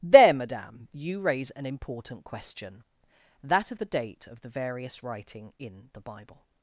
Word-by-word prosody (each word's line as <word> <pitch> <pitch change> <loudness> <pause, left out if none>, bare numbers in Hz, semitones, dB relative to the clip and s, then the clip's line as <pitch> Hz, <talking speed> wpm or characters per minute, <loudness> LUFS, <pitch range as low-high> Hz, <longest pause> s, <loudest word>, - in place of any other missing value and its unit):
"There, 175 +2 +12
madame, 120 -3 -9
you 175 +7 -7
raise 135 -8 -1
an 140 0 -12
important 130 -3 -10
question 95 +5 -12 0.6
that 185 - +2
of 245 - -10
the 215 - -5
date 115 - -6
of 115 0 -19
the 125 - -15
various 125 0 -6
writing 110 -2 -12
in 115 -2 -16
the 105 - -18
Bible. 105 +1 -18
125 Hz, 165 wpm, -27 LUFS, 115-145 Hz, 0.6 s, There